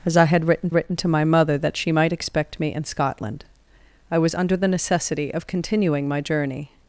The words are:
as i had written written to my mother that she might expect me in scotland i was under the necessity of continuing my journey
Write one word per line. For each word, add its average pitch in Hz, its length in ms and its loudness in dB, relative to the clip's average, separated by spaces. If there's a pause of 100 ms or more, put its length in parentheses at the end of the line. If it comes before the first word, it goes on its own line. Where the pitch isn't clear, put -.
as 170 120 2
i 170 80 8
had 160 200 4
written 170 260 0
written 165 260 0
to - 120 -2
my 156 140 2
mother 156 340 4
that 151 200 -2
she - 160 -2
might 160 180 2
expect - 480 -4
me 151 140 -2
in 147 120 -6
scotland - 600 -6 (680)
i 170 80 2
was 165 160 2
under 180 240 0
the 190 100 0
necessity 165 680 -2
of 165 140 -6
continuing 170 640 0
my 143 120 -2
journey 143 500 -4 (180)